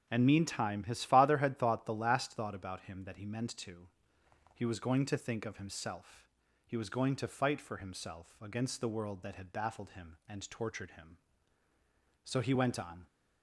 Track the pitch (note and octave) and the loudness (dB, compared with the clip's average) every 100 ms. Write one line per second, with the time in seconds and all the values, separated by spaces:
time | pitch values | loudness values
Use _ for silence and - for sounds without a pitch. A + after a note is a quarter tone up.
0 | _ A#2 B2 D#3 E3 - G#2+ G#2 F#2+ A#2+ | _ 4 8 6 4 0 0 0 -4 -6
1 | - C3 C#3 D3 C#3 B2+ A#2+ A2 - A2 | 8 10 10 6 2 2 2 2 -2 -2
2 | A2+ C3 - - G#2+ G2 F#2+ F#2 - F#2+ | 2 2 0 -6 -6 -6 -8 -10 -10 -10
3 | F#2+ F2 G#2 A2 A#2 - - F2 F2+ _ | -10 -10 -8 -4 -6 -6 -12 -14 -18 _
4 | _ _ _ _ _ - A#2+ G#2+ A#2+ C3 | _ _ _ _ _ -4 -2 0 2 2
5 | C#3 C#3+ - A2+ A2 G2 G2 - A2+ F2 | 2 -2 -2 -4 -6 -8 -10 -6 -8 -8
6 | - - _ _ _ _ _ A#2 G#2 B2 | -14 -20 _ _ _ _ _ -6 -2 0
7 | C3 C3+ A#2+ - C#3 D3 - G2+ G2 F#2 | 0 0 -4 0 0 0 -6 -10 -8 -10
8 | - E2 - - G#2+ A2+ B2+ - A#2+ A2 | -10 -12 -16 -16 -6 -2 -2 -2 -2 -2
9 | G#2 F#2+ G2+ - F#2 A2 A2 - G2 F#2+ | -4 -6 -8 -10 -8 -2 -2 -4 -14 -14
10 | E2 E2 - G2+ - - A2+ - F2+ - | -16 -18 -12 -10 -10 -6 -6 -6 -12 -14
11 | D#2+ F2 _ _ _ _ _ _ _ _ | -20 -20 _ _ _ _ _ _ _ _
12 | _ _ - C3 B2 C3 B2+ A#2 F2 F2 | _ _ -2 -2 2 4 4 2 -6 -10
13 | F2 _ _ _ | -16 _ _ _